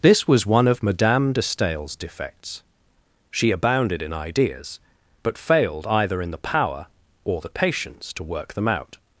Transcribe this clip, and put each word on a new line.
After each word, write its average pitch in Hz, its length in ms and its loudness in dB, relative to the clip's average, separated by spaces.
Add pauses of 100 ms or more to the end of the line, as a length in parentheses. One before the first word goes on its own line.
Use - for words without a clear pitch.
This 196 260 6
was 113 200 4
one 117 200 6
of 123 140 2
Madame 113 500 2
de 123 120 -2
Stael's 78 520 -4
defects. - 680 -12 (680)
She 117 220 0
abounded 104 500 0
in 78 120 -6
ideas, 80 680 -4 (420)
but - 160 -4
failed 92 480 0
either 101 380 0
in 87 80 -6
the 80 80 -10
power 85 480 -4 (360)
or 90 160 -2
the - 100 -10
patience - 640 -6
to - 100 -10
work 78 320 -8
them 104 120 -2
out. 90 300 -4 (220)